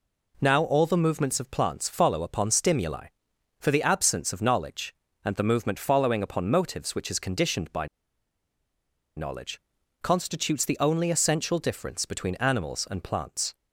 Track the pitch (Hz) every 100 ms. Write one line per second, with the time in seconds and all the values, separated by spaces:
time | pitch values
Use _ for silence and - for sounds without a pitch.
0 | _ _ _ _ 139 139 160 147 165 180
1 | 160 151 135 - 123 - 107 69 - -
2 | 165 82 82 - 104 - 180 151 80 67
3 | - _ _ _ _ _ - 143 131 190
4 | - 90 - 95 110 117 71 - - _
5 | _ _ 104 101 104 117 110 98 - 139
6 | 131 110 98 104 90 165 175 - - -
7 | - 92 - 92 - - 78 80 76 _
8 | _ _ _ _ _ _ _ _ _ _
9 | _ - 73 64 64 - _ _ _ _
10 | - 180 - 165 - 151 - 147 147 165
11 | 170 165 - 151 - 170 131 - 65 -
12 | - - 92 92 131 123 76 62 - 95
13 | - 98 73 - - - _